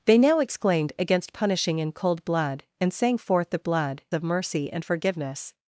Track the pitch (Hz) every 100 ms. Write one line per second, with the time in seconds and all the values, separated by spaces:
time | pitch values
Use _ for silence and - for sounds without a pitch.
0 | - 226 269 320 277 - 202 170 151 -
1 | 180 180 - - 208 185 - 160 156 -
2 | 185 170 - 165 147 156 _ _ 180 -
3 | 240 240 - 180 170 175 - 165 147 139
4 | _ 160 165 175 180 160 143 170 - 170
5 | 196 165 139 139 - _ _